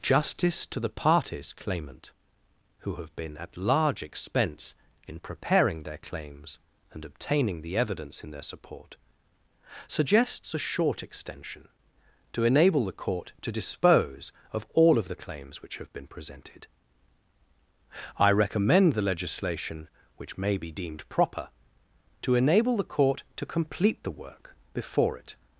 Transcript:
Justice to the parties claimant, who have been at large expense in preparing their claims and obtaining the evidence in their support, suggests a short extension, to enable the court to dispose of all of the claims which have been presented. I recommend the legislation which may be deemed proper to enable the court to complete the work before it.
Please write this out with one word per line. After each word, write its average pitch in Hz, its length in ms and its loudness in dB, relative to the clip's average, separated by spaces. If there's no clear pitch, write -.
Justice - 640 0
to - 140 -6
the 113 100 -2
parties 147 640 0
claimant, 78 580 -6
who 95 160 -4
have 78 200 -10
been 78 220 -8
at 85 220 -12
large 131 440 0
expense - 720 -4
in 80 120 -10
preparing 110 640 0
their 76 160 -10
claims 73 600 -10
and 78 140 -10
obtaining 101 560 -2
the 85 160 -6
evidence 85 480 -4
in 78 60 -10
their 71 120 -10
support, - 540 -10
suggests - 680 0
a 156 40 -2
short - 440 -2
extension, - 600 -12
to 113 120 0
enable 139 420 6
the 92 60 -4
court - 400 -4
to 113 100 -4
dispose 104 800 2
of 107 200 -4
all 165 240 6
of 104 120 0
the - 80 -4
claims 71 440 -12
which - 160 -12
have - 160 -12
been 69 140 -10
presented. - 600 -14
I 101 140 6
recommend 107 640 6
the 104 80 0
legislation 85 840 -4
which - 220 -12
may 98 180 2
be 85 140 -6
deemed 78 400 -8
proper - 380 0
to 123 140 2
enable 208 400 4
the 196 80 0
court 135 400 2
to 143 100 -6
complete 170 560 0
the 87 100 -4
work 71 440 -14
before 85 460 0
it. - 180 -16